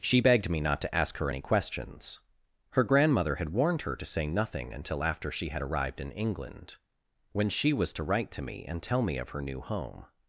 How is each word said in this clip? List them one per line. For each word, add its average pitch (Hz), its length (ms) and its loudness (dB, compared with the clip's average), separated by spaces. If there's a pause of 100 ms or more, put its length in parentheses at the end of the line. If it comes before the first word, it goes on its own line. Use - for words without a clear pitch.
She - 180 4
begged 120 320 6
me 80 120 2
not 73 200 2
to - 140 -4
ask 80 220 2
her 73 120 0
any 67 140 -2
questions. - 800 -2 (500)
Her - 120 4
grandmother 117 540 4
had 82 120 -2
warned 147 320 0
her - 160 -4
to - 80 -6
say 78 220 0
nothing 76 460 -2
until 71 300 -4
after 78 280 -2
she 80 180 -4
had 71 140 -4
arrived 69 400 -4
in 69 100 -6
England, 101 640 -6 (560)
when 104 180 2
she 151 220 2
was 107 220 2
to - 100 -2
write 95 280 0
to - 100 -6
me - 260 -8
and 82 160 -4
tell 127 180 0
me 82 160 2
of 64 120 -6
her 73 120 -6
new 67 200 -6
home. 57 440 -6 (240)